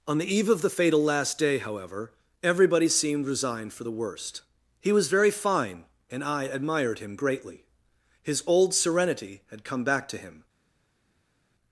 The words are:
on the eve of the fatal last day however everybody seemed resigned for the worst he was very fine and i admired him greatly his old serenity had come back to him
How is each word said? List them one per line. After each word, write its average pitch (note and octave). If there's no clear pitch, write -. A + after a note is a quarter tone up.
on D3+
the F#3
eve G#3
of G3
the G3
fatal D#3
last D3
day C#3+
however G#2
everybody F3
seemed D3
resigned A#2
for -
the A#2
worst A2
he G3
was G3
very G3+
fine D3+
and C3
i C#3+
admired C3+
him G2+
greatly C3
his D3
old F3
serenity E3
had A2
come B2+
back C3+
to G#2+
him E2+